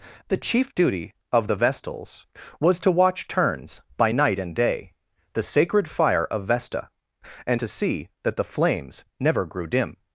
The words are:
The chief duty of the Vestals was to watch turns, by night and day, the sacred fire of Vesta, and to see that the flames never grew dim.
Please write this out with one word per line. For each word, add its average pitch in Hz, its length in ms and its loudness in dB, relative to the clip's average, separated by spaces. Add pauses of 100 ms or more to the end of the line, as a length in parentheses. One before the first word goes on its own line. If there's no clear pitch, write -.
(280)
The 190 80 2
chief - 360 0
duty 98 400 0 (180)
of 117 160 2
the 101 120 0
Vestals - 680 -2 (320)
was 175 220 2
to 190 120 4
watch 185 360 2
turns, 90 540 -2 (160)
by 113 160 2
night 123 260 2
and 87 160 -6
day, 117 380 -2 (400)
the 110 100 -2
sacred 170 480 2
fire 101 360 2
of 101 180 -4
Vesta, 113 440 -2 (580)
and 120 140 0
to 117 100 -4
see 120 420 -4 (120)
that 110 140 -2
the 101 80 -2
flames 98 600 -4 (120)
never 127 280 0
grew 85 220 -6
dim. 107 280 -2 (180)